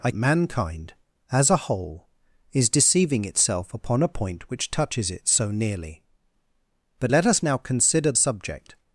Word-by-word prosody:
I 120 - 0
mankind, 110 - -2 0.4
as 135 +2 +4
a 185 -4 +2
whole, 90 -4 -8 0.4
is 130 -4 +3
deceiving 145 - +3
itself 90 -1 0
upon 120 +5 -3
a 175 - +2
point 95 - -10
which 125 - -5
touches 120 -10 -3
it 90 - -9
so 110 -4 +4
nearly. 100 -8 -6 1.0
But 125 +1 -3
let 150 - +3
us 230 -7 +3
now 140 -5 -1
consider 145 +5 +2
subject. 105 -4 -1
120 Hz, 150 wpm, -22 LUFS, 95-145 Hz, 1.0 s, as